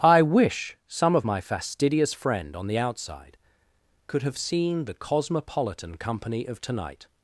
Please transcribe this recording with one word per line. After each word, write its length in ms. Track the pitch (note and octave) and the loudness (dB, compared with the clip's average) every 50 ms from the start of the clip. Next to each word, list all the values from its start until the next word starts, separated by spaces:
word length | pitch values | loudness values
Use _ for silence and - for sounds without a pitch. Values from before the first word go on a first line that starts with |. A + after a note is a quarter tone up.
| D#3+ | 8
I 200 | E3 E3+ E3 D#3+ | 8 8 8 8
wish 540 | D3+ E3+ B3 A#3+ - - - - - - _ _ | 6 6 6 4 4 2 -4 -10 -12 -14 _ _
some 280 | _ - - E3+ E3+ F3 | _ -2 2 2 4 4
of 120 | D3+ A#2+ | 2 2
my 160 | A2 G2+ F#2+ | 2 -2 -2
fastidious 720 | - - A2 F#2 - - - - C#3+ C#3+ D3+ D3+ D3+ - - | -2 -4 -6 -6 -6 -10 -2 0 2 2 4 2 0 0 -2
friend 420 | - - C3+ A#2 F#2+ D#2+ D2 D2 | -4 -2 -2 -2 -2 -4 -8 -10
on 120 | F2 G2 | -8 -4
the 100 | G2+ G#2+ | -2 -2
outside 580 | A2+ B2 B2 A#2 - - - D#2 C#2 C#2+ D2 - _ _ _ _ _ _ _ _ _ _ _ _ _ _ | -2 -2 -2 -4 -8 -12 -12 -14 -14 -16 -20 -20 _ _ _ _ _ _ _ _ _ _ _ _ _ _
could 140 | - - C#3+ | -4 -4 -2
have 160 | A#2+ C#3 C3 | -2 -2 -6
seen 480 | - - - E3+ F3 E3+ F3 E3+ E3 D3+ | -6 -6 -2 0 0 0 0 0 -2 -4
the 80 | A2 F#2 | -6 -8
cosmopolitan 1040 | _ - - D3 D3+ D3 - E3+ D#3 - - - D3 C3 G#2 F#2 - - E2+ E2 | _ -4 0 0 0 0 0 -2 -4 -4 -4 -4 -4 -4 -4 -6 -8 -12 -12 -12
company 480 | - - A#2 A#2 G#2+ - A#2 A2+ A#2 B2 | -8 -6 -6 -6 -4 -6 -6 -6 -6 -6
of 160 | B2+ A#2+ - | -8 -10 -10
tonight. 440 | - - B2 G#2+ E2+ D2 C#2 _ - _ _ _ | -8 -6 -6 -6 -6 -8 -12 _ -20 _ _ _